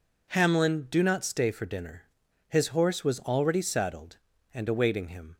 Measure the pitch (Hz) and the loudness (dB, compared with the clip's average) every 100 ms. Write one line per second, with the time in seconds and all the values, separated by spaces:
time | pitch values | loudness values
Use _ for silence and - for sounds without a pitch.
0 | _ _ _ 190 175 165 160 160 131 160 | _ _ _ 2 4 4 4 0 0 2
1 | 185 185 - - 117 - 92 95 85 80 | 2 0 -4 0 -2 -2 -8 -8 -8 -14
2 | _ _ _ _ _ 156 143 151 175 175 | _ _ _ _ _ 0 2 2 2 2
3 | 143 123 - 131 147 175 175 120 95 87 | -2 -2 -2 0 2 0 -2 -2 -2 -6
4 | 82 - _ _ _ 127 110 117 120 104 | -16 -20 _ _ _ -6 -2 2 2 2
5 | 87 87 82 | -6 -12 -14